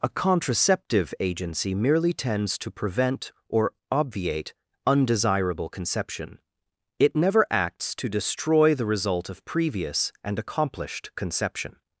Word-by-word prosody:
A -, -, +2 dB
"contraceptive" 175 Hz, -, +2 dB
agency 90 Hz, 0 st, -2 dB
merely 155 Hz, -, +3 dB
tends 105 Hz, -, -1 dB
to -, -, -7 dB
prevent 125 Hz, +6 st, -2 dB, 0.2 s
or 110 Hz, -1 st, +1 dB, 0.2 s
obviate 105 Hz, -, -2 dB, 0.3 s
undesirable 100 Hz, -, +2 dB
conception; 90 Hz, -3 st, -5 dB, 0.6 s
it 145 Hz, -, +4 dB
never 195 Hz, +8 st, +5 dB
acts 85 Hz, -2 st, 0 dB
to -, -, -3 dB
destroy 155 Hz, +10 st, +4 dB
the 125 Hz, -6 st, -2 dB
result 95 Hz, -4 st, -1 dB
of 95 Hz, -, -12 dB
previous 145 Hz, -, -1 dB
and 100 Hz, +1 st, -3 dB
accomplished 150 Hz, +6 st, -4 dB
conception. -, -, -3 dB
110 Hz, 115 wpm, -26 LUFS, 95-155 Hz, 0.6 s, never